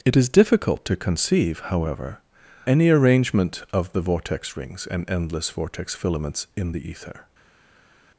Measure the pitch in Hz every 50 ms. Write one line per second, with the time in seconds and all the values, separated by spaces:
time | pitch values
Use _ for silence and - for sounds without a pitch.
0 | _ 131 - 135 127 123 - 190 214 - 233 208 - - 76 - _ - 95 -
1 | - 92 85 80 - - 185 190 117 82 78 - - - 95 87 80 80 69 60
2 | 64 67 - - _ _ _ _ _ - - - - 131 131 156 165 170 160 147
3 | 135 127 127 127 123 - - 104 92 85 - - - _ - 95 98 92 - 95
4 | 85 90 87 82 - - - 78 - - - 78 67 - 90 92 - - - 87
5 | 85 - 95 87 85 78 80 78 - - - - 80 78 - - 82 - - -
6 | - 92 85 76 76 73 73 - - _ _ 104 95 85 82 82 - - 85 -
7 | - - - - - _ _ _ _ _ _ _ _ _ _ _ _ _ _ _
8 | _ _ _